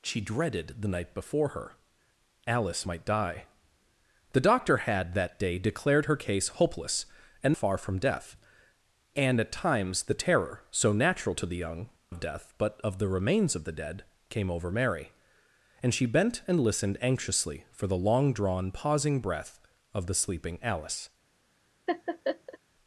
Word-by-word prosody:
She 115 Hz, -, -2 dB
dreaded 115 Hz, +1 st, -3 dB
the 105 Hz, -, -2 dB
night 90 Hz, -2 st, -4 dB
before 145 Hz, +11 st, -1 dB
her. -, -, -10 dB, 0.7 s
Alice 115 Hz, -7 st, 0 dB
might 85 Hz, -2 st, -6 dB
die; 105 Hz, 0 st, -1 dB, 0.8 s
the -, -, +5 dB
doctor -, -, +6 dB
had 95 Hz, -3 st, -1 dB
that 90 Hz, -2 st, -1 dB
day 90 Hz, -3 st, -1 dB
declared 140 Hz, +9 st, +3 dB
her 155 Hz, 0 st, +3 dB
case 100 Hz, -8 st, 0 dB
hopeless, -, -, +1 dB, 0.4 s
and -, -, +5 dB
far -, -, 0 dB
from 95 Hz, -1 st, -4 dB
death; -, -, -1 dB, 0.8 s
and 130 Hz, -4 st, +4 dB
at 110 Hz, -, -1 dB
times 95 Hz, -4 st, +1 dB
the -, -, 0 dB
terror, -, -, +2 dB
so 105 Hz, -, +4 dB
natural 180 Hz, -, +3 dB
to 100 Hz, -, -3 dB
the 90 Hz, -, -5 dB
young, 85 Hz, -1 st, -7 dB, 0.2 s
of -, -, -13 dB
death, -, -, -8 dB
but 105 Hz, 0 st, -1 dB
of 100 Hz, -3 st, -3 dB
the 105 Hz, -, +1 dB
remains 140 Hz, -, +3 dB
of 90 Hz, -, -5 dB
the 80 Hz, -, -7 dB
dead, 80 Hz, 0 st, -8 dB, 0.3 s
came 100 Hz, -4 st, -2 dB
over 85 Hz, +1 st, -4 dB
Mary; -, -, 0 dB, 0.7 s
and 125 Hz, -2 st, +2 dB
she 130 Hz, -, +3 dB
bent 200 Hz, -, +3 dB
and 180 Hz, -2 st, +4 dB
listened 105 Hz, -5 st, +1 dB
anxiously 125 Hz, 0 st, +1 dB
for 100 Hz, -, -5 dB
the 95 Hz, -1 st, 0 dB
long 125 Hz, +9 st, +4 dB
drawn, 95 Hz, -3 st, -1 dB
pausing 150 Hz, 0 st, +1 dB
breath -, -, -5 dB, 0.3 s
of 95 Hz, -4 st, -4 dB
the 95 Hz, -, -3 dB
sleeping 85 Hz, -2 st, 0 dB
Alice. -, -, -4 dB
105 Hz, 155 wpm, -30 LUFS, 90-125 Hz, 0.8 s, doctor